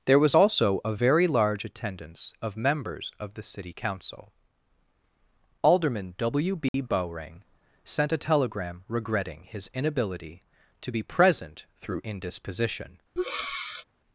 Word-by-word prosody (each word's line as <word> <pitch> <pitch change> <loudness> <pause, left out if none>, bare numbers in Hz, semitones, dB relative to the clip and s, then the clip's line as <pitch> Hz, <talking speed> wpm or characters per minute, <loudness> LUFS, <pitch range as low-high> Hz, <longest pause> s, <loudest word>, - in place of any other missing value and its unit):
There 135 +1 +7
was 150 +1 +7
also 160 - +6
a 110 -1 -2
very 135 - +4
large 105 - +1
attendance 85 -7 -8
of 110 -3 -5
members 135 +2 -2
of 105 -1 -9
the 105 - -11
City 95 -4 -3
Council. 95 +1 -4 1.3
Alderman 125 - +3
W 145 +11 0
B 135 -5 -2
Bowring 85 - -5 0.4
sent 150 +1 +1
a 160 - +1
telegram 110 - -1
regretting 105 -8 -3
his 100 0 -5
inability 100 - -3 0.4
to - - -5
be 115 -2 -2
present 165 - +4
through - - -6
indisposition. 100 +1 -3
110 Hz, 120 wpm, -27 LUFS, 95-140 Hz, 1.3 s, There